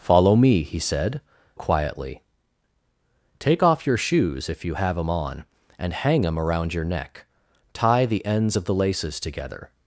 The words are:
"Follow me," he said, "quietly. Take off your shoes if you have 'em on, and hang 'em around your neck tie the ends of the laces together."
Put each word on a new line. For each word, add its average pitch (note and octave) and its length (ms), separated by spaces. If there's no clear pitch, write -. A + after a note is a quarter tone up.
"Follow F#2 340
me," A#2 280
he E2 160
said, D2 420
"quietly. C#2+ 680
Take E3 240
off E3 240
your B2+ 100
shoes F2+ 520
if - 160
you E2 100
have F#2 240
'em E2 100
on, D2 360
and F2 140
hang C#3 340
'em D#2+ 140
around E2 340
your E2 100
neck E2 400
tie A#2+ 320
the A2 220
ends G#2+ 320
of F2+ 80
the G#2 80
laces F#2+ 480
together." - 500